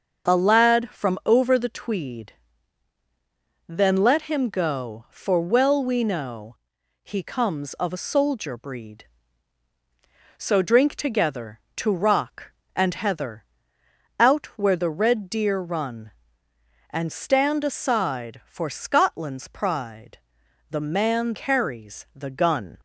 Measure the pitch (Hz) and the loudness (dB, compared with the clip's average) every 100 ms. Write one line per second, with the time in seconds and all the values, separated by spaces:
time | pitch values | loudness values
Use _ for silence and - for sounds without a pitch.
0 | _ _ - 180 190 220 233 233 233 - | _ _ 2 4 6 6 6 4 0 -2
1 | 196 185 - 240 247 254 233 - - 202 | -2 0 4 4 4 2 0 -6 -4 -4
2 | 135 117 107 _ _ _ _ _ _ _ | -4 -8 -12 _ _ _ _ _ _ _
3 | _ _ _ _ _ _ - 165 196 190 | _ _ _ _ _ _ -10 2 4 6
4 | 214 302 - 302 247 190 165 139 123 110 | 4 2 0 -2 -2 0 -2 -2 -6 -10
5 | - - - 180 170 240 269 285 254 247 | -16 -8 0 0 2 2 4 2 0 0
6 | 226 175 131 113 107 - _ _ _ _ | 0 -2 -4 -10 -14 -20 _ _ _ _
7 | - 202 - - 226 151 143 - 175 180 | -8 -6 -4 -2 -2 -2 -8 -6 -6 -4
8 | - 277 285 262 147 120 139 127 110 107 | -2 0 0 -2 -8 -10 -10 -10 -12 -18
9 | - _ _ _ _ _ _ _ _ _ | -20 _ _ _ _ _ _ _ _ _
10 | _ _ _ _ - 202 175 240 285 - | _ _ _ _ 0 0 4 4 4 -2
11 | 285 214 160 131 113 107 _ - 220 180 | -2 0 0 -2 -10 -14 _ -4 -2 2
12 | 208 185 120 - - _ _ - 185 - | 2 2 0 -12 -20 _ _ -2 0 0
13 | 214 170 131 104 _ _ _ _ _ _ | -4 -2 -6 -8 _ _ _ _ _ _
14 | _ - 240 302 - - 202 180 170 156 | _ 2 4 4 -4 -2 2 2 0 0
15 | 226 240 185 220 208 196 170 170 139 113 | 0 0 -2 -2 -2 -2 -4 -4 -4 -8
16 | 110 _ _ _ _ _ _ _ _ 165 | -16 _ _ _ _ _ _ _ _ -4
17 | 165 - - 262 285 302 285 - - 226 | -4 -6 0 2 2 0 -2 -4 -2 0
18 | 175 127 117 - _ - 156 - - 277 | 0 -4 -8 -14 _ -6 -6 -6 0 2
19 | 370 - 156 131 - - 196 156 117 110 | 2 0 -8 -8 -12 -4 -2 -2 -6 -14
20 | 107 - _ _ _ _ _ 151 151 175 | -20 -20 _ _ _ _ _ -6 -2 0
21 | 220 226 233 220 - 269 185 120 107 - | 0 0 -2 -4 0 0 0 -6 -14 -18
22 | - 139 139 131 170 139 92 62 | -18 -10 -10 0 0 2 -4 -12